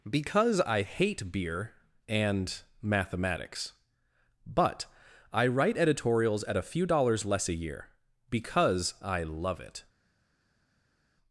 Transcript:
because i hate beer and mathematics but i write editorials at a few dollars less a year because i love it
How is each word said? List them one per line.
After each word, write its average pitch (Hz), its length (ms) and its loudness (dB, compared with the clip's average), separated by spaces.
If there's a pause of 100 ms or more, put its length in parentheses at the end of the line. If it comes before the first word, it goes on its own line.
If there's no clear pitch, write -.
because 196 520 2
i 107 200 2
hate 107 500 -2
beer 87 440 -4 (320)
and 101 560 0 (180)
mathematics 92 920 -2 (720)
but - 400 0 (440)
i 113 160 2
write 151 300 2
editorials 117 680 2
at 107 120 -2
a - 60 0
few 180 240 -2
dollars 131 360 4
less 101 240 0
a 90 60 -2
year 82 360 -6 (400)
because 110 720 0
i 90 220 -2
love 80 360 -4
it - 240 -16 (1500)